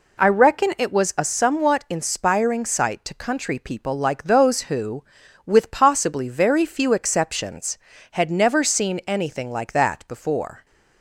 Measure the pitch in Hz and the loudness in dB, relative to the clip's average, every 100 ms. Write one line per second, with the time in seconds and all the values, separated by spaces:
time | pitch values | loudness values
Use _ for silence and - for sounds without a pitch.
0 | _ - 196 202 262 302 403 - 247 196 | _ 0 2 6 4 6 -4 -2 -2 0
1 | 190 - 151 - 240 302 302 285 - 165 | 0 -2 -4 0 0 2 2 0 -2 -8
2 | - - 185 196 233 233 226 - 120 104 | -6 -2 0 2 0 -2 -4 -2 -2 -4
3 | - - - 262 - 131 - 117 135 139 | -14 -12 -8 -6 -6 -8 -8 -8 -6 -2
4 | 139 139 165 247 262 240 - 135 107 127 | -2 -4 0 4 4 2 -4 -4 -4 -8
5 | _ _ - _ - 214 - - 269 277 | _ _ -20 _ 2 2 2 2 4 4
6 | 170 143 127 123 196 302 330 - 269 220 | -2 -4 -6 0 2 2 0 -2 0 0
7 | - 175 160 - 98 85 - - _ - | 0 -2 -2 -4 -8 -8 -10 -10 _ -20
8 | - - 165 175 220 302 294 - 196 180 | -10 -4 -2 2 2 2 0 -2 -2 -4
9 | - 202 165 - 123 120 117 143 123 80 | -4 -4 -4 -6 -8 -8 -2 2 2 0
10 | - 120 - 139 - - _ _ _ _ | -14 -8 -4 -4 -6 -14 _ _ _ _